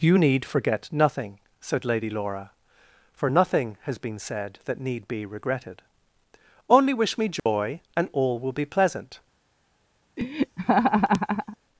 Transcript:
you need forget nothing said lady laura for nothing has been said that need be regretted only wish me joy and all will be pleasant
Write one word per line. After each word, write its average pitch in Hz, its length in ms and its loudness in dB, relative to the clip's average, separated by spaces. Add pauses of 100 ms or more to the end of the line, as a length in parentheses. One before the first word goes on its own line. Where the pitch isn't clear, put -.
you 170 160 6
need 135 300 4
forget 113 480 -2
nothing 135 460 0 (200)
said - 240 -4
lady 113 260 -2
laura 101 420 -6 (640)
for 135 160 -2
nothing 135 540 2
has 131 160 -6
been 107 220 -8
said 104 460 -8
that 131 140 -4
need 123 280 -6
be 110 180 -6
regretted 107 560 -6 (880)
only 269 240 6
wish 220 240 -2
me 220 140 0
joy 110 500 -2 (160)
and 170 160 0
all 131 260 0
will 131 140 -6
be 147 140 -4
pleasant - 540 -2 (2500)